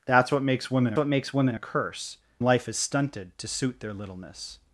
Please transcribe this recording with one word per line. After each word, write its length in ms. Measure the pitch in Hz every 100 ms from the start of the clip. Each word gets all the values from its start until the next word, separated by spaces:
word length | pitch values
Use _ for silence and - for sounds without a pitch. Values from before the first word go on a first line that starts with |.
That's 260 | - 127 127
what 120 | 143
makes 280 | 135 131 -
women 220 | 131 123 107
what 120 | 143
makes 260 | 139 -
women 200 | 139 131
a 60 | 113
curse; 600 | - 151 95 - - - _ _
life 260 | 123 123 117
is 80 | 110
stunted 600 | - 139 139 104 90 -
to 80 | 110
suit 340 | - 131 123
their 120 | 110
littleness. 680 | 98 101 92 87 - - - _